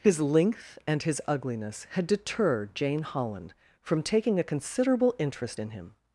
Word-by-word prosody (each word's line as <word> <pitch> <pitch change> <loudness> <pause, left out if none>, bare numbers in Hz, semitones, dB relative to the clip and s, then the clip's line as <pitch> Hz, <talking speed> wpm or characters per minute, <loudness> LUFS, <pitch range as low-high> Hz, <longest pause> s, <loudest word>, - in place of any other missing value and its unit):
His 200 -7 +6
length 160 +9 +2
and 155 -1 +1
his 160 -3 0
ugliness 120 -7 -4
had 185 -1 -1
deterred 175 - +1
Jane 145 +7 -1
Holland 110 - -5 0.3
from 160 -1 +1
taking 220 +3 +2
a 165 - +2
considerable 250 - +2
interest 125 -7 -4
in 110 0 -6
him. 105 -1 -14
150 Hz, 155 wpm, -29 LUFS, 115-190 Hz, 0.3 s, His